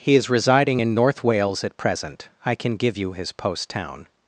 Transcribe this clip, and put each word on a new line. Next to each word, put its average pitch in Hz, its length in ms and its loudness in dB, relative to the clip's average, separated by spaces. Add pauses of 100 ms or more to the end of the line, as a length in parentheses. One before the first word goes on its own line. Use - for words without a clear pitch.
"He 139 120 4
is 123 160 4
residing 131 500 4
in 113 160 0
North 123 300 2
Wales 101 400 0
at 98 120 -8
present. 85 520 -4 (180)
I 120 80 0
can 117 220 -4
give 117 200 -2
you 95 180 -6
his 87 180 -8
post - 360 -6
town." 76 380 -10 (200)